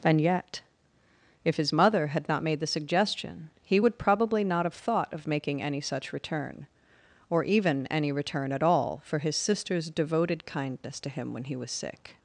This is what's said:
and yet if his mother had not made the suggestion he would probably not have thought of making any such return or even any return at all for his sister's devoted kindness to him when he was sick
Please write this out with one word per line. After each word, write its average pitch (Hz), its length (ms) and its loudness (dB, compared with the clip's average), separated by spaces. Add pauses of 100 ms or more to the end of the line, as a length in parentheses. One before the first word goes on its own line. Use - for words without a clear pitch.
and 160 160 6
yet 170 420 0 (800)
if 160 140 2
his 151 160 0
mother 170 360 4
had 147 200 -2
not 156 160 0
made 156 180 0
the 156 60 -2
suggestion 170 840 -2 (140)
he 196 160 4
would 220 200 4
probably 214 460 2
not 175 220 0
have 165 80 -2
thought - 380 -2
of 156 160 -8
making 147 340 -2
any 143 200 -4
such - 320 -6
return 143 520 -6 (640)
or 165 140 2
even 175 440 2
any 147 240 0
return 139 400 -2
at 135 120 0
all 156 400 2
for 151 160 -2
his 151 160 -2
sister's 180 540 -2
devoted 165 560 0
kindness 135 560 -6
to 139 80 -8
him 120 240 -6
when 123 120 -8
he 131 100 -4
was 123 160 -8
sick - 400 -10 (140)